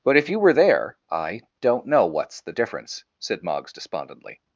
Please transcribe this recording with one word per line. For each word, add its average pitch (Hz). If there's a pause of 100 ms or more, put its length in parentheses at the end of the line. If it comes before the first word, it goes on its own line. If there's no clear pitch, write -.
But 139
if 147
you 208
were 190
there!" 135 (140)
"I 82 (200)
don't 120
know 135
what's 76
the -
difference," - (160)
said 92
Moggs 73
despondently. - (140)